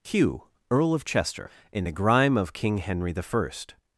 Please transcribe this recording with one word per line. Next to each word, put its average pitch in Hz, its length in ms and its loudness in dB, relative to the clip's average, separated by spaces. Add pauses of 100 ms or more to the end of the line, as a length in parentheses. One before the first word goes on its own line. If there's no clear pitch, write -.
Hugh, 123 420 0 (260)
Earl 160 240 2
of 147 100 -6
Chester, - 460 -4 (200)
in 92 140 -4
the 85 80 -4
grime 120 460 4
of 95 160 -2
King 107 240 -2
Henry 90 400 -2
I. 92 340 -2 (460)